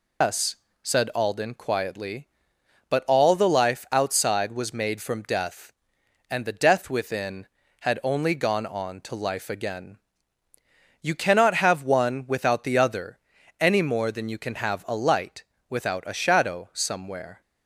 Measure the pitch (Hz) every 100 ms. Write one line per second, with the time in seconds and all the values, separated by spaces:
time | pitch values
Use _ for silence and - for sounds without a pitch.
0 | _ _ 117 - - - _ _ - 131
1 | 117 113 104 104 110 123 - 98 95 92
2 | 101 117 - _ _ _ _ _ _ 131
3 | - 135 147 180 196 143 120 123 - 131
4 | 139 - 127 101 101 120 113 113 107 107
5 | - 110 104 101 87 - - _ _ _
6 | _ _ _ 127 113 104 151 185 - 127
7 | - 104 98 95 95 _ _ _ 127 113
8 | 131 143 160 156 120 107 107 101 95 95
9 | - 110 101 95 - 101 104 92 92 104
10 | _ _ _ _ _ _ _ _ _ _
11 | 151 160 185 202 226 175 185 170 135 135
12 | 123 131 127 131 127 120 - 123 127 107
13 | 87 - _ _ _ _ 165 202 156 117
14 | 113 110 110 110 127 110 110 98 - 113
15 | 135 123 95 - _ _ _ 123 110 92
16 | 98 104 - 180 113 87 92 - - 95
17 | 95 92 82 95 _ _